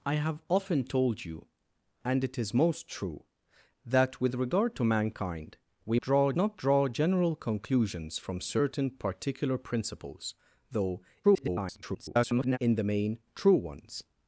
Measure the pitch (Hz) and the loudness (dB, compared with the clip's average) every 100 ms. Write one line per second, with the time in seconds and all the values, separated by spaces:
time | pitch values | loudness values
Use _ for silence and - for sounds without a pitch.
0 | 139 151 151 151 _ 190 - 151 127 135 | -2 -2 -2 -6 _ 0 2 -2 0 2
1 | 131 113 85 80 - _ _ _ _ _ | 2 0 -6 -10 -12 _ _ _ _ _
2 | 123 131 127 - 107 117 170 - - - | -2 0 0 -4 0 2 2 0 -10 -8
3 | 95 76 - _ _ _ _ _ 117 127 | -6 -8 -16 _ _ _ _ _ 0 2
4 | 131 - 127 123 127 180 233 - 117 110 | 2 0 -2 0 0 2 0 0 2 2
5 | 110 - 95 82 78 - _ _ - 117 | 0 -2 -4 -4 -10 -16 _ _ -2 -2
6 | - 139 139 135 208 - 135 139 139 117 | 2 2 4 2 -2 -2 2 2 2 0
7 | 165 185 175 156 - 107 - 131 107 85 | 0 2 0 -2 -2 -4 0 2 2 -2
8 | 80 - - 92 - 113 139 143 135 - | -8 -8 -6 -6 -2 0 0 0 -4 -2
9 | 101 - - 127 135 127 - 120 - - | -6 -4 -6 -2 -2 -2 -2 -4 -4 -8
10 | 73 67 - - _ _ _ 110 95 92 | -12 -10 -12 -14 _ _ _ -2 -2 -4
11 | _ _ 202 202 135 90 95 - - 127 | _ _ 4 4 2 -4 -4 -10 -10 -8
12 | - 123 123 123 127 127 120 110 101 104 | 0 0 2 0 0 0 2 2 2 0
13 | 104 113 _ - 196 170 85 71 - - | 0 -4 _ 0 4 4 0 -12 -14 -18
14 | - _ | -18 _